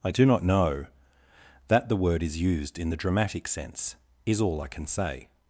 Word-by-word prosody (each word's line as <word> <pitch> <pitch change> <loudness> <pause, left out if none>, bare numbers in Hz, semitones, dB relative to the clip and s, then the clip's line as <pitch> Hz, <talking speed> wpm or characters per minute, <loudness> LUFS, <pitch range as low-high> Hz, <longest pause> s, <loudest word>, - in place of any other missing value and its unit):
I 95 - -1
do 130 +7 +6
not 120 -8 +5
know. 90 -7 +2 0.8
That 115 +1 +4
the 110 - +3
word 85 -4 +1
is 80 0 -4
used 85 -4 -1
in 85 -1 -3
the 80 - -2
dramatic 95 +3 -1
sense - - -5 0.3
is 110 0 +2
all 85 -9 0
I 70 - -8
can 75 +1 -10
say. 75 - -4
90 Hz, 195 wpm, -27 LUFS, 80-105 Hz, 0.8 s, do